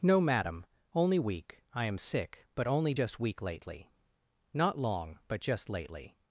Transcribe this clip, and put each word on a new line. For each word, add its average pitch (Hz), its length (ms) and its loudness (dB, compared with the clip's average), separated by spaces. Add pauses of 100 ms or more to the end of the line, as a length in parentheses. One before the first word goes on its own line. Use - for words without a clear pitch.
"No, 190 200 6
madam, 92 440 2 (280)
only 180 260 4
weak; 101 440 -4 (100)
I 120 120 -2
am 104 120 -2
sick, - 580 -4
but 120 120 -2
only 147 280 2
just 127 280 -2
weak 113 220 -2
lately; 85 480 -8 (640)
not 165 240 0
long, 90 500 -2
but 110 140 -4
just - 280 -2
lately." 82 480 -8 (140)